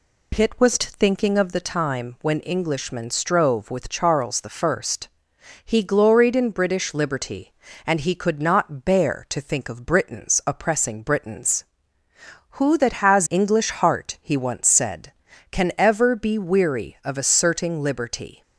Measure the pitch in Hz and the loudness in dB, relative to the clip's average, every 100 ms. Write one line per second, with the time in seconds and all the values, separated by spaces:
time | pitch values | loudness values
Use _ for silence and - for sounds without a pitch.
0 | _ _ _ - 220 - 247 - - - | _ _ _ 0 0 4 2 2 -6 0
1 | 202 190 208 202 185 180 - 175 156 127 | 0 2 0 2 0 -2 -4 -2 -2 -4
2 | 120 123 156 156 - 180 170 135 - 123 | -6 -6 -2 -2 -2 -4 -2 -4 -6 -8
3 | 113 - - 175 151 117 - 127 - - | -6 -6 0 2 2 0 -4 -10 -8 -2
4 | 175 151 117 - - - 165 110 - - | 2 2 0 -6 -8 -4 -2 -2 -6 -8
5 | - _ _ _ - - - 226 185 202 | -10 _ _ _ -20 -20 -2 -2 2 2
6 | 214 226 240 254 247 180 180 185 - 147 | 6 6 4 2 -2 -2 -2 -2 -4 -4
7 | 147 135 - 95 - _ - - - 160 | -4 -4 -8 -12 -14 _ -20 -12 -4 -2
8 | 147 175 180 147 160 196 - 143 185 190 | -2 -2 -2 0 2 2 0 -6 0 2
9 | 147 - - - - 143 - 120 120 175 | 2 -2 -8 -10 -6 -6 -6 -12 0 0
10 | - 107 - - - - - 151 - 107 | 0 -10 -4 -2 -2 -4 -4 -2 -4 -6
11 | 110 147 110 107 - - _ _ _ _ | -2 -2 -2 -6 -4 -4 _ _ _ _
12 | _ _ - - _ - 277 320 247 - | _ _ -20 -20 _ 0 2 4 2 4
13 | 196 196 160 180 202 220 214 - 175 113 | 4 6 4 0 2 2 0 0 2 2
14 | - - - 143 127 117 - - 113 82 | -6 -16 -4 -2 -2 -2 2 2 0 -6
15 | - _ _ - _ - 175 - 202 214 | -16 _ _ -20 _ -2 -2 4 2 4
16 | 247 233 214 214 170 196 175 127 78 - | 2 2 -2 -2 2 2 2 0 -6 -10
17 | - 135 - - 175 160 170 165 143 127 | -8 -4 0 2 2 0 -4 -2 -4 -4
18 | 117 - 90 - _ | -6 -8 -12 -16 _